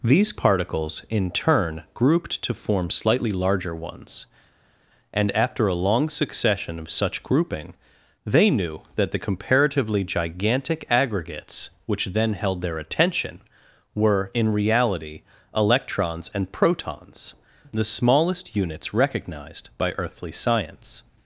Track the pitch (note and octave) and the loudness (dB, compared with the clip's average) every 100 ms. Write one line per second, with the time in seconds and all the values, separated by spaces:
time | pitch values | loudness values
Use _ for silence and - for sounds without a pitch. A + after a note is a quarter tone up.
0 | A2+ D#3+ G#3 - A2+ F#2+ F2+ D#2+ D#2 - | 4 4 4 0 0 2 0 -4 -4 -8
1 | - A2 F#2 - - C#3 E2+ D#2+ - - | -4 -2 -2 -2 0 2 0 -6 -14 0
2 | B2+ E3+ - - - A2 - G2 F2 - | 2 2 -2 -8 -6 -6 -2 0 0 0
3 | A2 B2+ A#2 F#2+ F#2 G2 F2+ E2 D#2+ C#2 | 0 0 0 0 0 0 -2 -8 -10 -12
4 | - - - _ _ _ _ _ _ _ | -14 -14 -16 _ _ _ _ _ _ _
5 | _ G#2 G#2 G#2+ A#2+ - G#2 F2 F#2+ A2+ | _ 0 2 2 0 2 2 4 2 2
6 | D3 - - - A2+ G2 - E2 D#2+ - | 0 -2 -2 0 0 0 -4 -8 -6 -2
7 | G2 - - C3+ E3+ D#2+ D#2+ - _ _ | -2 -2 0 0 2 -4 -8 -18 _ _
8 | _ _ - B2+ G#3+ B2+ E2+ D#2 - - | _ _ 2 4 6 4 0 -4 -6 -2
9 | G2 F#2 - F#2+ - C3 D3 C#3 A2 G#2 | 0 0 -2 -4 2 4 4 0 0 0
10 | F#2 F2+ E2+ E2+ G#2 B2+ C#3 D#3+ - A#2+ | 0 -2 -4 -2 0 0 -2 -6 0 2
11 | C3+ G2+ E2 D#2+ - - - _ - G2+ | 2 -2 -4 -12 -6 -6 -6 _ -4 -4
12 | - G2 A2 G2 G2+ F#2 F2 D#2+ D#2 - | 0 0 0 0 -2 -2 -4 -4 -6 0
13 | F3 - E2 D#2+ _ _ _ _ _ G#2+ | 0 0 -6 -12 _ _ _ _ _ 0
14 | G#2+ G2+ G2 A#2+ A2 G#2 G#2 A2+ B2 F2+ | 2 2 0 0 2 2 2 2 2 -2
15 | D#2 D#2 _ - _ G#2+ G#2 B2+ - - | -6 -14 _ -20 _ 2 4 2 0 -2
16 | F2 E2 - G2+ F#2+ - F3+ F3 - D2 | -2 -4 -6 -4 -4 2 2 2 -4 -10
17 | - - - - _ _ - A2 G#2+ - | -14 -16 -18 -18 _ _ -6 -2 0 2
18 | A#2+ C#3 E3+ F3+ - G#2 F2+ D#2 - G#2+ | 4 4 2 -2 -4 -2 -2 -4 -4 0
19 | C#3 G#2 - D2+ C#2+ - - - F2+ - | 0 0 -6 -10 -12 -14 -16 -2 -2 0
20 | F2 - E2+ - A#2+ A#2 E2 - - - | -6 -6 -8 -2 0 0 -2 -12 -14 -14
21 | _ _ | _ _